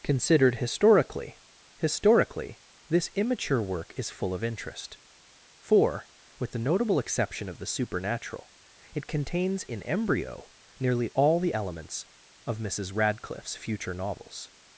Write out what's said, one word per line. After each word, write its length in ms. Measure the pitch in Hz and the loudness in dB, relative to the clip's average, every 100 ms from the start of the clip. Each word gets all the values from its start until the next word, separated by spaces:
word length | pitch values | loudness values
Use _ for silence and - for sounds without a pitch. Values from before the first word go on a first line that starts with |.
Considered 520 | - 135 - 160 131 | 0 0 4 6 6
historically 840 | 120 120 - 214 196 127 - - - - - - - | 4 -4 4 6 8 4 -4 -10 -14 -20 -20 -20 -4
historically, 840 | 156 - 202 226 127 - 64 - - - - | -2 4 6 6 4 -2 -8 -12 -20 -20 0
this 220 | 165 - | 0 0
immature 460 | - 226 247 - 131 | -2 -2 -2 0 0
work 320 | 98 90 - - | 2 -2 -4 -8
is 120 | 113 | -8
full 260 | - 95 | -4 -2
of 80 | 92 | -2
interest, 540 | 113 113 - - - - - - - - - - | -4 -6 -10 -12 -14 -18 -20 -20 -20 -20 -20 -20
for, 520 | - 214 113 82 - - - - | 4 6 6 0 -12 -20 -20 -8
with 140 | 127 | -6
the 80 | 117 | -2
notable 400 | 117 190 220 160 | 0 2 2 0
exception 500 | - - 107 - 98 | 0 -2 -2 -4 -8
of 80 | 87 | -8
the 80 | |
supernatural, 840 | - - 123 90 95 117 - - - - - - - | -6 -4 -2 -2 -2 -4 -6 -12 -14 -20 -20 -20 -10
it 140 | 151 - | -10 -4
contains 560 | 147 139 175 185 190 | -4 -2 -2 -2 -4
in 180 | - 110 | -6 -8
embryo 680 | - 180 220 110 64 62 - - - - | -4 -4 0 -2 -2 -10 -14 -20 -20 -4
nearly 300 | 127 123 120 | 0 0 0
all 240 | - 143 170 | 2 4 4
the 160 | 180 | 0
elements 520 | 110 98 82 80 - - - - - - | -2 -4 -8 -10 -12 -14 -20 -20 -10 -6
of 140 | 110 | -4
Missus 320 | 110 - 95 | -4 -4 -4
Radcliffe's 640 | 98 107 107 - - - - | 0 0 0 -8 -12 -10 -10
future 380 | - 107 - | -6 -6 -4
novels. 560 | 90 98 90 - - - - - | -4 -4 -6 -10 -16 -16 -20 -20